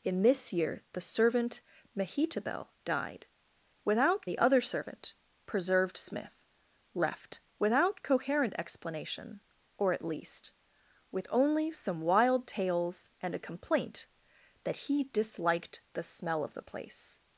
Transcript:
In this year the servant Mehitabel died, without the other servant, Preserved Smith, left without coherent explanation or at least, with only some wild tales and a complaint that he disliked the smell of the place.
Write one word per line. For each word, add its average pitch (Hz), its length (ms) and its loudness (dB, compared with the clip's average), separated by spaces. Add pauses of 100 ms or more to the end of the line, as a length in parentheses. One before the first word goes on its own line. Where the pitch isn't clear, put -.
In 185 200 2
this 262 280 6
year 170 300 -2 (120)
the 180 80 -4
servant 233 600 2 (340)
Mehitabel - 720 -2 (160)
died, - 420 -4 (560)
without 269 440 2
the 170 80 -4
other 262 240 6
servant, - 540 -6 (320)
Preserved 185 500 0
Smith, - 480 -6 (480)
left - 480 -4 (180)
without 262 440 2
coherent 269 560 0
explanation 160 800 -6 (380)
or 190 140 4
at - 120 -2
least, - 460 -4 (600)
with 190 200 -4
only 302 420 2
some 170 300 -2
wild 247 440 4
tales 175 640 -2 (120)
and 175 120 -4
a - 40 -4
complaint - 680 -4 (580)
that - 120 -2
he 277 280 0
disliked 175 800 -2 (120)
the 165 80 -4
smell 165 420 -2
of - 80 -8
the - 100 -10
place. - 580 -6 (160)